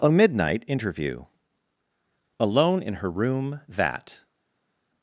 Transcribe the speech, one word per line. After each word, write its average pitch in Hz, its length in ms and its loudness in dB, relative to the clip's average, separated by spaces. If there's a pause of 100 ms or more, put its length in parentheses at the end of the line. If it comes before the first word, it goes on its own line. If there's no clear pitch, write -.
A 147 60 4
MIDNIGHT 120 560 4
INTERVIEW. 80 600 -6 (1120)
Alone 147 420 2
in 101 140 -6
her 92 160 -4
room 131 560 -4
that 82 540 -4 (800)